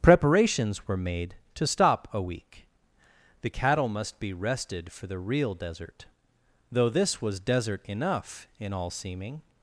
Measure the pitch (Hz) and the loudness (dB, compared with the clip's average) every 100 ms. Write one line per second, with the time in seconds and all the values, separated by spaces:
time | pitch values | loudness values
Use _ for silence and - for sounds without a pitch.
0 | - 175 147 180 220 - 110 98 - 95 | 10 8 8 4 2 0 -2 -2 -4 -4
1 | 90 87 87 - _ - 147 - 180 117 | -2 -4 -6 -10 _ -4 -4 4 4 4
2 | - 107 90 87 _ - _ _ _ _ | -2 -6 -6 -8 _ -20 _ _ _ _
3 | _ _ _ _ 117 - 131 151 123 104 | _ _ _ _ -6 0 2 2 0 -2
4 | 104 - 104 90 104 131 - 90 85 - | -6 -6 -8 -4 -4 -4 -4 -8 -10 -14
5 | 95 92 95 143 127 90 85 82 85 _ | -10 -8 -2 -2 -2 -4 -8 -8 -14 _
6 | - _ _ _ _ _ _ 120 120 139 | -20 _ _ _ _ _ _ 2 2 2
7 | 196 - 110 95 98 123 110 98 - 101 | 0 0 -4 -2 0 0 0 -6 -6 -4
8 | 170 143 - - - _ 101 98 87 - | -2 -2 -6 -16 -18 _ -6 -4 -4 -6
9 | 98 90 101 151 _ _ | -8 -8 -10 -12 _ _